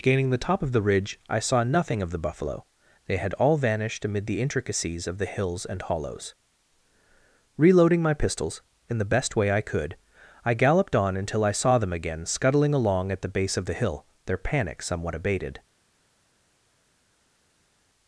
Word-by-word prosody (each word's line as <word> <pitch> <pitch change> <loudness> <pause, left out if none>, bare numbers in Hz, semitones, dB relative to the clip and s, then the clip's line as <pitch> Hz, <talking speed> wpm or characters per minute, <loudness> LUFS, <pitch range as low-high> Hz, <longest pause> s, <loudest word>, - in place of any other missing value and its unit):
Gaining 130 0 +3
the 125 - +3
top 180 +7 -1
of 145 -5 -2
the 115 -3 +3
ridge, 100 0 +1
I 110 - 0
saw 120 +2 +2
nothing 130 - 0
of 90 -2 -5
the 90 - -4
buffalo; - - -6 0.4
they - - 0
had - - -4
all 155 +5 +4
vanished 110 -4 -1
amid 105 +1 -4
the 105 0 -2
intricacies 105 - -2
of 85 +3 -6
the 95 - -2
hills 90 -3 -5
and - - -8
hollows. - - -6 1.2
Reloading 170 +1 +7
my 155 -1 +3
pistols, 100 -9 -3 0.3
in 120 - -3
the 105 -1 -3
best 120 +2 +1
way 100 -3 +3
I 100 - +3
could, - - -5 0.5
I 120 - +3
galloped 155 - +4
on 95 -1 +2
until 105 +2 -2
I 105 - +3
saw 125 +4 +4
them 100 -6 -3
again 80 -1 -6
scuttling 145 +6 +3
along 95 -7 +1
at 95 - -5
the 95 +1 -7
base 95 0 0
of - - -3
the - - -3
hill, - - -4 0.2
their - - -3
panic - - -3
somewhat 85 -1 -5
abated. 95 +3 -4
110 Hz, 175 wpm, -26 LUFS, 95-130 Hz, 1.2 s, Reloading